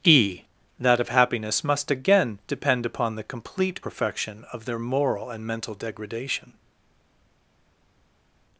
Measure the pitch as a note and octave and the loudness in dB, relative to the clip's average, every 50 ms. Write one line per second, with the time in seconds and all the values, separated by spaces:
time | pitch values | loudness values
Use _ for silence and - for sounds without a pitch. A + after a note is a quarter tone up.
0 | - F3 D#3 C3+ G#2+ G2 F2+ - - _ _ _ _ _ _ - B2 B2+ B2 A#2+ | 8 8 8 8 6 4 -2 -8 -14 _ _ _ _ _ _ 0 4 4 4 4
1 | A#2+ - - B2 B2 A#2+ - A2 G#2+ G#2+ - - - C#3+ C#3+ C#3 - - C#3+ C3 | 2 2 4 4 4 4 2 -4 -2 -4 -4 -2 0 0 -2 -2 0 -2 -4 0
2 | C3 F#3 G3 G3 D3 A#2 G#2 - _ - C#3+ A#2+ - C#3+ B2+ B2 A#2 A#2 - - | 4 4 4 4 4 0 -6 -10 _ -6 -6 -2 2 0 0 2 0 -6 -2 -2
3 | B2 A2+ A2 A2 G#2+ - - A#2 - - - - F#3+ F#3+ F3+ - - A2 - - | -2 -2 -2 -6 -8 -8 -10 -12 -12 -10 -4 -2 -2 -2 -4 -8 -10 -12 -4 -2
4 | B2 G#2+ - - - A2+ G#2 G#2+ A2 - - A2+ A2 B2 A#2 A#2 A#2 B2 C3 C#3 | -2 -2 0 -4 -8 -8 -8 -14 -12 -12 -12 -8 -6 -6 -4 -4 -2 0 0 2
5 | D3 C3+ A2 G2+ G#2+ B2+ A#2 A2 A2 A2+ A2+ A2+ A2 - G#2+ G2 A2+ A2+ G#2 - | 2 2 0 -2 -4 -8 -8 -8 -6 -6 -6 -6 -6 -10 -8 -8 -8 -8 -8 -8
6 | G#2+ G2+ A2+ A#2 C3 C3+ - - - B2+ _ _ _ _ _ _ _ _ _ _ | -10 -8 -6 -8 -6 -6 -6 -8 -8 -14 _ _ _ _ _ _ _ _ _ _
7 | _ _ _ _ _ _ _ _ _ _ _ _ _ _ _ _ _ _ _ _ | _ _ _ _ _ _ _ _ _ _ _ _ _ _ _ _ _ _ _ _
8 | _ _ _ _ _ _ _ _ _ _ _ | _ _ _ _ _ _ _ _ _ _ _